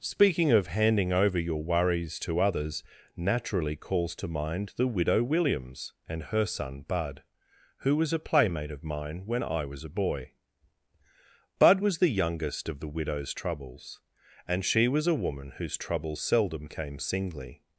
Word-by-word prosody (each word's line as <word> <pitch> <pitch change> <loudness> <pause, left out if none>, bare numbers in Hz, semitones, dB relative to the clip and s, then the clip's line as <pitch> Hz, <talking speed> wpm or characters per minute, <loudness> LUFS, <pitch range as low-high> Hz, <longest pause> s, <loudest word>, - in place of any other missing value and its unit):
Speaking 170 -7 +4
of 105 -5 +6
handing 100 0 +2
over 95 0 +3
your 85 -2 -1
worries 85 -1 +1
to 85 0 -1
others 75 -6 0 0.3
naturally 90 -5 -1
calls 85 +1 -2
to - - -6
mind 80 +5 -4
the 125 - +2
Widow 105 -2 +2
Williams 120 - -1 0.2
and 80 -1 -5
her 110 +5 0
son 70 -3 -5
Bud, 75 -6 -3 0.6
who 140 +2 +3
was 160 0 +1
a 165 - +2
playmate 95 - +2
of 70 -2 -10
mine 75 +4 -6
when 120 +2 0
I 80 -1 -2
was 70 0 -8
a 80 - -8
boy. 75 -7 -2 1.3
Bud 190 0 +9
was 200 -4 +1
the 180 - +5
youngest 85 - -1
of 70 -3 -7
the 80 - -6
Widow's 75 -2 -3
troubles, 65 -3 -7 0.5
and 90 +1 0
she 115 +6 +5
was 150 +5 +1
a 165 -6 +3
woman 70 -7 -4
whose - - -3
troubles 80 -2 -4
seldom 80 -10 +1
came 70 -3 -7
singly. 80 -8 -4
85 Hz, 160 wpm, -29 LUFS, 75-110 Hz, 1.3 s, Bud